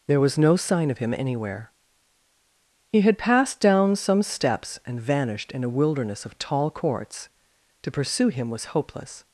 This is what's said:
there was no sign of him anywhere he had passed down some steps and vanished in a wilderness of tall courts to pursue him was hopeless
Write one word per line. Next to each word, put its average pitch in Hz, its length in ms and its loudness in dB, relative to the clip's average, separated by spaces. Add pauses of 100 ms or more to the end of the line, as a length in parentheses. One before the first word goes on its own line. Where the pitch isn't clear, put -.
there 143 120 4
was 139 180 2
no 156 180 6
sign 170 360 0
of 120 80 -4
him 113 160 -2
anywhere 113 580 -6 (1200)
he 214 100 6
had 214 160 4
passed 247 420 2
down 196 360 4
some 196 260 2
steps - 640 -4
and 120 140 -8
vanished 123 520 -2
in 127 120 -6
a 123 60 -2
wilderness 135 560 -2
of - 120 -14
tall 147 340 -2
courts - 580 -6 (540)
to 139 80 -6
pursue 226 380 0
him 123 200 -4
was 113 160 -8
hopeless - 680 -6